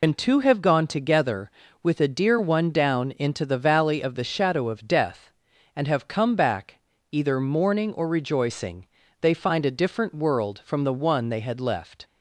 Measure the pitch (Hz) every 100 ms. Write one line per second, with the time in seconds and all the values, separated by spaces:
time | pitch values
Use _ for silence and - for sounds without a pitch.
0 | 160 - - 277 269 220 180 160 160 147
1 | 135 156 131 101 101 _ - _ 170 165
2 | 143 131 208 233 180 160 170 156 143 127
3 | 131 - 143 143 143 131 151 156 156 151
4 | 131 123 123 - 185 165 117 110 110 165
5 | 95 - - _ _ _ _ - 143 143
6 | - - 233 208 139 98 - _ _ _
7 | _ 147 143 131 135 151 190 208 214 -
8 | 165 165 139 143 120 - 98 87 87 _
9 | _ _ 165 165 190 165 143 127 185 -
10 | 220 151 156 127 104 98 - 147 139 131
11 | 160 143 117 110 120 120 127 92 78 -
12 | - _